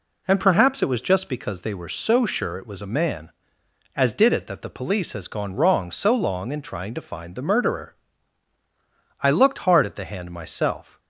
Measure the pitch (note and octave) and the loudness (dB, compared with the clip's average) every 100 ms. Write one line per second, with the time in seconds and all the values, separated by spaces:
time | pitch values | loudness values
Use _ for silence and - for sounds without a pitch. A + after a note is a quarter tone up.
0 | _ _ - F#3+ G3 F3 C4 C4 D#3 B2 | _ _ 0 4 4 4 2 2 0 0
1 | - F#3 - B2 - F#2 A2+ G2 E2+ - | 2 2 2 -4 -4 -4 -6 -6 -6 -4
2 | - A#3+ A#3+ - F2+ F2+ A2+ F#2+ G2 B2+ | 2 2 2 -2 -4 -4 -8 -8 -4 0
3 | E3 E2+ D#2+ _ _ _ _ _ _ - | 0 -2 -10 _ _ _ _ _ _ 0
4 | B2+ - A3+ B2 - G2 A2 - C3 G#3+ | 0 4 4 4 -2 -8 -8 -8 -2 -2
5 | E3+ G#2+ - G#2+ G2+ G2 E3+ C#3 F2 - | -2 -6 -6 -4 -4 2 4 4 0 -2
6 | G#3 B3 C3+ F2+ G#2 D3 - F2 G2 C3 | 2 2 0 -2 -4 -6 -6 -6 -6 -8
7 | - E2 E2+ G2 D3 A3+ G#3 E2+ D#2 _ | -8 -10 -8 -6 0 0 0 -4 -10 _
8 | _ _ _ _ _ _ _ _ _ _ | _ _ _ _ _ _ _ _ _ _
9 | _ _ C#3 D#3 C4 - - E3+ G#2 - | _ _ 0 4 2 2 4 4 4 -4
10 | F2+ G2 F2 F2 D#2+ - D3 D2+ - _ | -8 -8 -8 -8 -6 -2 -2 -2 -12 _